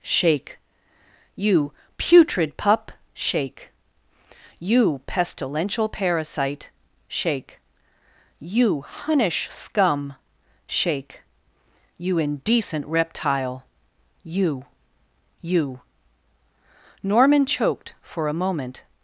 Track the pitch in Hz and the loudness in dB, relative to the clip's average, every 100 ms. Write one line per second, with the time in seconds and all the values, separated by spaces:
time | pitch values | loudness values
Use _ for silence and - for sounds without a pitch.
0 | - - 175 147 - - _ _ _ _ | -4 0 2 0 -4 -20 _ _ _ _
1 | _ _ _ - 208 175 143 _ _ - | _ _ _ -4 2 2 0 _ _ -10
2 | - 339 - - 156 - 202 220 - - | 6 8 8 2 -4 -2 0 0 -2 -20
3 | _ - - 165 139 - - _ _ _ | _ -8 -4 -2 -4 -10 -20 _ _ _
4 | _ _ _ - - _ 180 240 208 135 | _ _ _ -20 -20 _ 0 4 4 0
5 | - - 175 - 135 151 190 - 214 - | -4 -2 -2 -4 -4 -2 -2 -2 -2 -2
6 | 185 170 156 - 139 143 - _ _ _ | 0 0 -2 -2 -2 -4 -14 _ _ _
7 | _ - 175 139 - - _ _ _ _ | _ -4 -2 -4 -8 -20 _ _ _ _
8 | _ _ _ _ 175 214 240 151 - - | _ _ _ _ -4 2 2 0 -6 -10
9 | - 302 196 - - - - - 185 143 | 0 0 2 -2 -6 -10 -6 2 2 2
10 | 143 139 _ _ _ _ - - 180 143 | -4 -10 _ _ _ _ -8 -2 -2 -2
11 | 139 - _ _ _ _ _ _ _ _ | -6 -20 _ _ _ _ _ _ _ _
12 | 175 170 147 143 208 233 - 156 - 165 | -2 0 0 -2 0 0 0 -6 -2 -2
13 | 165 - 156 139 131 127 _ _ _ _ | -2 -2 -2 -2 -2 -8 _ _ _ _
14 | _ _ 160 180 180 135 131 _ _ _ | _ _ -6 0 0 -2 -10 _ _ _
15 | _ _ _ _ 165 175 139 131 _ _ | _ _ _ _ -2 0 0 -6 _ _
16 | _ _ _ _ _ _ _ _ - _ | _ _ _ _ _ _ _ _ -20 _
17 | 190 214 269 294 269 - 208 139 - - | 0 4 6 4 2 0 0 -2 -10 -20
18 | - - 151 160 185 170 127 - _ _ | -10 -4 -2 -2 -2 -2 -6 -10 _ _